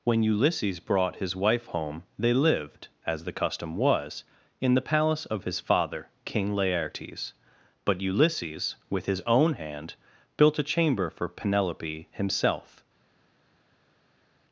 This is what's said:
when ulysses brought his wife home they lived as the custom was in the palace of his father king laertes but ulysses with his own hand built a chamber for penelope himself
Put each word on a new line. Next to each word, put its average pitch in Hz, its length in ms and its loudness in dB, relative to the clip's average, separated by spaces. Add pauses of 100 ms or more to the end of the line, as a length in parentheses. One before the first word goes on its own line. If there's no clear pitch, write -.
when 113 200 4
ulysses 107 560 2
brought 92 380 2
his 87 180 -4
wife 107 320 2
home 80 360 -4 (140)
they 117 160 2
lived 120 540 0 (180)
as 80 180 -2
the 87 80 -4
custom 85 460 -4
was 98 460 0 (360)
in 127 140 2
the 131 80 4
palace 156 460 0
of 113 160 -4
his 90 160 -4
father 82 520 0 (140)
king 104 300 -2
laertes 90 800 -4 (500)
but 95 160 2
ulysses 95 760 0 (140)
with 95 160 -2
his 95 200 0
own 139 280 4
hand 78 440 -8 (400)
built 151 220 6
a 147 60 -2
chamber 123 460 2
for - 180 -4
penelope 85 840 -2
himself - 720 -4 (1700)